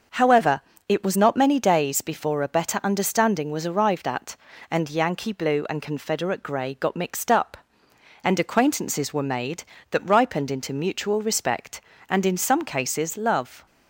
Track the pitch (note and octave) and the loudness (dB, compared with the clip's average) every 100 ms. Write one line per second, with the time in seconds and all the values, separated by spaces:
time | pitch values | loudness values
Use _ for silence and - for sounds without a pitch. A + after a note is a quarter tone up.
0 | _ - B3+ A#3+ D#3+ C#3 _ _ - G3+ | _ 2 6 6 6 0 _ _ -2 0
1 | G3 F#3+ G#3 A#3+ C#4 C#4+ G3 E3 C#3+ C#3 | 2 4 4 4 2 4 4 4 2 -2
2 | - D#3 D3+ D3 C#3+ E3 E3 G3+ G3 G3 | -6 -6 -2 -2 0 -2 -2 -4 -2 0
3 | G3 - A3+ F#3+ D3+ D#3 E3+ F3+ G#3+ F3+ | 0 2 2 2 -2 -4 -2 2 2 0
4 | C3+ B2 - - - - - E3 D3+ D#3 | -4 -6 -10 -20 -20 -20 -4 -4 -2 0
5 | D#3+ F3+ A3+ G#3 D#3+ D3 - D3+ D3 D3 | -2 -2 -6 -2 0 0 -2 -6 -6 -8
6 | - D#3 F3 F#3+ - C#3 C3 C3+ D#3+ - | -4 -4 -4 -6 -6 -6 -6 -4 -4 -4
7 | F3 - - A3 - - _ _ _ _ | -8 -6 2 2 2 -10 _ _ _ _
8 | _ - F3+ F#3 E3 - C4+ - - - | _ -6 0 0 2 4 2 2 -4 -4
9 | C#3 D3 C#3 B2 B2 E3 - - _ E3+ | -4 -4 -2 -4 -4 -8 -14 -20 _ -4
10 | E3+ G#3+ B3+ D#3 C#3 C3+ - C#3 F3 - | 4 4 4 -2 -4 -6 -6 -4 -4 -4
11 | G3+ G#3+ G#3+ - B2+ A#2+ - - _ - | -4 -2 -2 -2 -2 -4 -6 -20 _ -20
12 | - F#3 F#3+ F3+ - C#4+ D#4+ C#3 B2 - | -2 0 0 -2 0 0 0 -4 -4 -4
13 | D#3 - A3+ E3+ B2 - _ _ | -6 -4 -2 -2 -4 -16 _ _